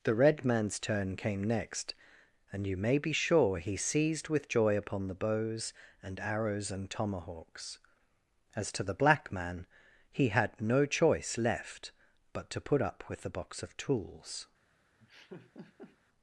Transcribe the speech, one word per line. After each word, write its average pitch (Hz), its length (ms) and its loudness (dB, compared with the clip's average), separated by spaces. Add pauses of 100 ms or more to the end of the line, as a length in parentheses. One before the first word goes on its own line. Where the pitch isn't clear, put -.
The 117 120 2
red 151 280 6
man's 113 360 2
turn 98 360 0
came 98 280 -2
next 107 500 -2 (580)
and 98 140 -4
you 98 100 -2
may 113 220 2
be 147 160 -2
sure 117 460 4
he 95 180 -2
seized 156 520 0
with 151 200 0
joy 107 260 6
upon 98 320 -2
the 92 80 -4
bows, 110 560 -2 (320)
and 95 160 -8
arrows 104 500 -2
and 98 200 -6
tomahawks. 87 920 -6 (720)
As 101 200 -4
to - 100 -4
the 95 140 -2
black 143 340 4
man, 90 360 -6 (440)
he 135 180 2
had 104 320 0
no 123 260 2
choice 135 520 0
left - 540 -4 (400)
but 90 180 -8
to - 100 -6
put 139 220 0
up - 260 -4
with 92 140 -8
the 95 80 -8
box - 320 -10
of - 140 -12
tools. - 720 -6 (1800)